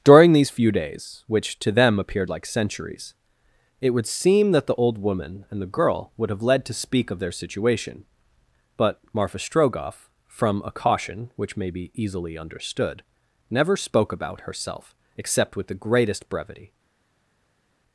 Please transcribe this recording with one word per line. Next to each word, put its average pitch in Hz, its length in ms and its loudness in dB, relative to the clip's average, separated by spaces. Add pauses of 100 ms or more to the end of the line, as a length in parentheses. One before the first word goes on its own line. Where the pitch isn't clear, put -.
During 160 300 12
these 143 160 4
few 113 220 2
days, 85 560 -6
which - 340 -2
to 110 120 0
them 110 280 4
appeared 95 300 -4
like 80 180 -8
centuries, - 680 -6 (680)
it 131 100 0
would 120 160 -2
seem 202 460 2
that 143 160 2
the - 80 0
old 120 220 0
woman 95 520 -4
and 104 100 -8
the 95 60 -6
girl 98 500 -2
would 110 140 -4
have 101 120 -6
led 127 240 2
to 110 80 -10
speak - 360 -2
of 90 100 -8
their 87 120 -6
situation. 101 720 -4 (720)
But 104 220 0 (140)
Marfa 98 260 -4
Strogoff, 104 720 -2 (160)
from 101 380 -2
a 107 60 -8
caution 120 640 -4
which 104 220 -8
may 95 140 -4
be 87 240 -10
easily 90 420 -6
understood, 80 640 -8 (480)
never 156 260 0
spoke - 380 0
about 82 280 -10
herself - 540 -12 (220)
except - 400 -4
with 101 100 -6
the 101 80 -10
greatest 107 540 -2
brevity. - 440 -10 (1200)